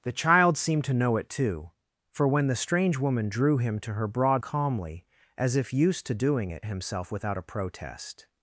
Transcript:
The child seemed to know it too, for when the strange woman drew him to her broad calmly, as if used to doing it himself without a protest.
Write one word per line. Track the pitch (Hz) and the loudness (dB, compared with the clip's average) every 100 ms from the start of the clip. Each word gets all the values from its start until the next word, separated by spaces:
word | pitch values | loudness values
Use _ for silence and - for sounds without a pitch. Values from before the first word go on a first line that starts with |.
The | 123 | -6
child | - 160 175 175 156 | -2 4 6 6 4
seemed | - 156 | 0 0
to | 143 | 2
know | 123 123 110 | 2 4 2
it | - | -2
too, | - 123 82 82 _ _ _ _ | -2 0 -2 -8 _ _ _ _
for | - 139 | 0 2
when | 147 139 | 4 2
the | |
strange | 120 - 170 185 135 | 0 0 2 2 2
woman | 139 123 104 | 0 0 0
drew | 107 143 143 | 2 2 2
him | 120 107 | 0 -2
to | - | -4
her | 107 110 | -4 -2
broad | 120 131 135 | 0 2 2
calmly, | - 147 143 117 82 80 _ _ _ - | -2 -2 -2 -2 -6 -10 _ _ _ -4
as | 127 | 0
if | 135 123 | 0 0
used | 131 170 175 - | 2 2 0 -4
to | |
doing | 107 131 135 95 | -2 0 0 -4
it | 82 | -8
himself | 104 95 - 95 90 | -8 -8 -6 -6 -6
without | 101 107 95 | -6 -4 -6
a | |
protest. | - 110 95 - 71 57 - - - _ | -6 -6 -6 -6 -14 -12 -16 -18 -20 _